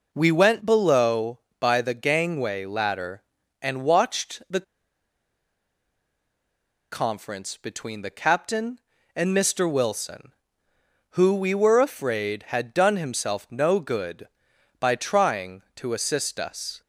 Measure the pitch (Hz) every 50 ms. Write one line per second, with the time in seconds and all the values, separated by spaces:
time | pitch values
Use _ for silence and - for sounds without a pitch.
0 | _ _ _ 139 160 165 160 160 190 214 233 226 214 208 226 220 202 170 139 127
1 | 120 117 113 113 110 117 123 _ _ _ _ _ 123 120 120 123 120 127 120 117
2 | - 143 147 160 170 175 170 147 123 107 98 98 95 95 101 110 107 104 98 92
3 | 90 87 95 101 _ _ _ _ _ _ _ _ - 135 131 131 131 143 165 185
4 | 233 247 - - - _ - - - _ 175 185 180 _ _ _ _ _ _ _
5 | _ _ _ _ _ _ _ _ _ _ _ _ _ _ _ _ _ _ _ _
6 | _ _ _ _ _ _ _ _ _ _ _ _ _ _ _ _ _ _ - -
7 | 135 113 107 101 - - 104 95 95 - - - - 110 104 - - 117 110 104
8 | 98 98 _ - - 151 170 175 - - 220 220 220 233 247 _ _ _ _ _
9 | _ _ _ 170 175 190 190 196 190 - - - 180 170 147 131 123 110 98 -
10 | - - - - - - _ _ _ _ _ _ _ _ _ _ _ _ _ _
11 | _ _ - 175 180 190 202 196 190 190 196 202 214 214 226 240 269 277 - -
12 | 139 127 113 107 104 104 104 104 - - - 123 120 117 _ 175 185 208 214 185
13 | 160 131 117 - - 110 101 98 - _ 120 123 147 165 190 202 143 - 127 107
14 | 92 85 85 - 104 _ _ _ _ _ _ _ _ _ _ _ - 123 123 120
15 | - - - 202 196 160 117 101 92 92 92 95 _ _ _ - - 123 117 110
16 | - - 151 139 - - - - 85 - - - - - - - _